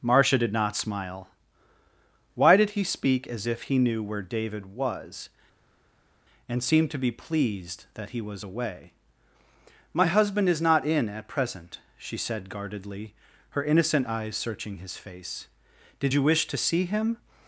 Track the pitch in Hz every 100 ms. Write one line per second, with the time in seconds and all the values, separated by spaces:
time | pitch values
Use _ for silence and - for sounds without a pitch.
0 | 120 127 135 127 117 113 104 - 107 101
1 | 92 95 92 _ _ _ _ _ _ _
2 | _ _ _ - 147 196 208 208 196 -
3 | 139 131 - 117 113 113 - 131 123 113
4 | 104 104 90 113 110 104 95 104 131 90
5 | 80 - - _ _ _ _ _ _ _
6 | _ _ _ _ - 120 - 160 160 139
7 | 127 - - 160 123 101 87 - - -
8 | 101 120 104 101 98 101 117 90 73 _
9 | _ _ _ _ _ _ - - _ 160
10 | 185 190 208 196 190 151 165 160 147 156
11 | 110 104 - - 123 87 85 - _ _
12 | - 113 - 110 95 104 101 104 101 98
13 | 110 _ _ _ _ 143 147 160 160 147
14 | 120 113 110 104 120 104 107 95 92 -
15 | 101 90 90 - - _ _ _ - _
16 | 139 139 139 160 - - - 170 175 208
17 | 220 226 _ _